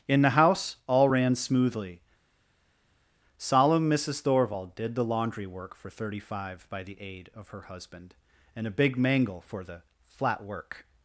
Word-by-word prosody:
In 140 0 +4
the 140 - +5
house 165 +8 +4
all 130 +2 +5
ran 125 -1 +3
smoothly. 120 -8 -2 1.4
Solemn 155 +5 +3
Missus 150 -1 -1
Thorvald 105 -10 0
did 115 +2 -7
the 125 - 0
laundry 115 -2 -4
work 95 0 -14
for 100 - -16
thirty 105 0 -9
five 95 -4 -11
by 95 -1 -9
the 95 +1 -16
aid 95 -2 -14
of 105 -2 -19
her 100 -2 -14
husband 90 -1 -17 0.4
and 110 0 -7
a 110 - -6
big 135 +3 +1
mangle 125 -8 +1
for 95 +4 -12
the 85 -1 -16 0.3
"flat - - -3
work." - - -13
115 Hz, 165 wpm, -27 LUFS, 95-130 Hz, 1.4 s, the